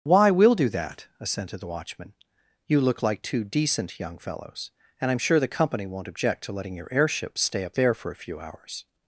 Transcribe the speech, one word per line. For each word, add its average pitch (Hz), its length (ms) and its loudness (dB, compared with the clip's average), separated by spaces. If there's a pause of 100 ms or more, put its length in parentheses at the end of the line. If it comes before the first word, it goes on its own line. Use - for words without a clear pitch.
"Why, 196 280 8
we'll 208 240 8
do 151 140 2
that," 87 380 -6 (120)
assented 98 400 -6
the 92 80 -10
watchman. 85 460 -10 (520)
"You 147 160 2
look 127 220 2
like 107 180 0
two 117 220 -2
decent 107 560 -2
young 85 180 -8
fellows, - 540 -10 (280)
and 131 120 0
I'm 127 60 0
sure 160 220 4
the 135 80 2
company 123 380 -2
won't 95 220 -8
object 101 380 -2
to - 60 -8
letting 98 240 -6
your 85 160 -10
airship 151 460 0
stay - 260 -2
up 87 120 -10
there 127 220 4
for - 160 -8
a 78 40 -10
few 80 240 -10
hours." - 460 -14 (220)